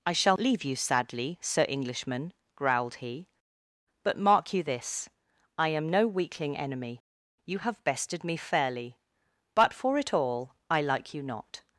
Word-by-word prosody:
"I 175 - +2
shall 190 +2 +6
leave 235 - +2
you 135 -1 -2
sadly, 125 +5 0
Sir 155 - +3
Englishman," 135 +3 -4 0.2
growled 125 -3 +1
he. 125 +9 -10 0.8
"But - - +1
mark 200 0 +5
you 190 -2 +1
this, 130 -7 -4 0.5
I 160 0 +3
am 155 0 -1
no 200 +6 +5
weakling 170 -8 -3
enemy. 125 -4 -6 0.5
You 195 +3 -4
have 235 0 -4
bested 150 +5 -1
me 165 -1 -2
fairly, 125 -5 -1 0.6
but 225 +1 +7
for 265 +2 0
it 285 - -2
all 125 0 0 0.2
I 160 -2 +4
like 135 0 -1
you 150 - -6
not. 125 -6 -9
145 Hz, 160 wpm, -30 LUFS, 125-180 Hz, 0.8 s, but